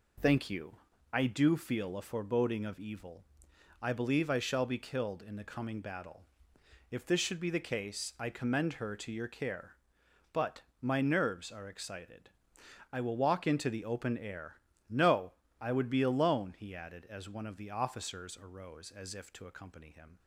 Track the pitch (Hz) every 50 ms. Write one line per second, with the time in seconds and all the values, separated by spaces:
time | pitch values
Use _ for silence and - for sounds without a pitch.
0 | _ _ _ - - 147 143 131 - - 101 87 76 78 - - - _ _ _
1 | _ _ - 123 135 123 104 - 143 156 165 160 - - 123 110 101 92 92 101
2 | - - - 110 104 98 120 120 123 117 113 107 104 107 98 - 101 107 107 95
3 | - 90 82 80 - _ - - - - - - - - - _ 113 120 123 120
4 | 123 117 139 151 160 147 139 123 - - - 131 127 120 127 117 - - - 131
5 | 117 104 95 87 98 104 104 101 104 - - 120 117 113 110 107 101 104 95 92
6 | 87 85 - - - _ _ _ - _ _ - _ - - - _ _ 127 123
7 | - - 175 170 - - 190 165 180 175 165 170 - - 123 110 98 104 101 -
8 | - - - - 117 120 - - 127 120 127 139 160 165 143 - 117 104 104 98
9 | - - 110 110 117 120 - - 143 120 98 87 - - - _ _ _ _ _
10 | _ _ _ _ _ _ - 160 139 - - - - _ _ _ - 127 135 135
11 | 135 139 156 190 165 117 95 87 87 - 113 107 98 101 98 - - - 98 87
12 | 87 - - - _ - _ _ _ _ _ - - - - - - _ - 127
13 | 123 117 117 117 131 147 175 175 - 160 147 147 - 135 110 113 101 110 117 120
14 | - 123 117 - 98 107 95 85 78 78 - _ _ _ _ _ _ - 110 131
15 | 170 180 135 101 92 92 _ _ _ _ _ _ 117 120 127 131 131 117 127 131
16 | 135 127 127 131 156 175 156 117 101 92 87 - 107 98 92 87 82 82 85 87
17 | 82 - 107 98 90 101 101 110 110 110 101 92 104 101 101 110 127 123 - 110
18 | - - - 90 90 90 - - 98 90 90 95 92 90 80 78 82 - 98 101
19 | 95 92 98 98 92 - - - 95 90 - - 98 92 - 85 80 78 78 80
20 | 80 78 87 - _